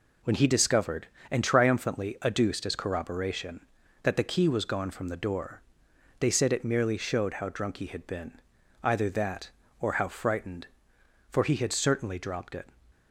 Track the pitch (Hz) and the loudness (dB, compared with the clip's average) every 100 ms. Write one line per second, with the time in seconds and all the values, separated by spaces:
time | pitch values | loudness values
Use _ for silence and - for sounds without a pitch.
0 | _ _ - 107 135 123 - 117 95 80 | _ _ -2 8 8 8 6 4 2 -8
1 | - - - 131 - 131 127 127 117 101 | -10 -20 -4 -2 4 6 6 4 0 -4
2 | 98 - 123 104 110 - 101 - 101 92 | -6 -2 -2 2 2 2 -6 -4 -2 -2
3 | - 90 95 - 90 87 _ _ _ _ | -4 -4 -4 -4 -10 -14 _ _ _ _
4 | 131 123 - - 175 120 - 98 95 - | 0 0 -2 2 2 0 -2 -4 -4 -6
5 | 92 87 107 95 - - _ _ _ _ | -8 -4 -4 -4 -8 -16 _ _ _ _
6 | _ _ 127 - 131 123 117 117 113 104 | _ _ -2 2 0 0 0 0 0 -4
7 | - 123 101 - 98 - 101 - 95 87 | -2 -2 -2 -4 -10 -6 -8 -8 -10 -12
8 | - 87 80 - _ _ _ _ 127 113 | -10 -10 -10 -16 _ _ _ _ -2 0
9 | 101 107 104 92 - _ _ _ 107 - | 0 -2 -4 -6 -16 _ _ _ -4 -2
10 | 95 - 117 107 95 87 - _ _ _ | -4 -2 -2 -2 -6 -12 -14 _ _ _
11 | _ _ _ - 135 143 113 - 143 135 | _ _ _ 0 0 0 0 0 0 0
12 | 104 90 98 90 - - - _ _ _ | -2 -8 -6 -8 -8 -14 -14 _ _ _
13 | _ | _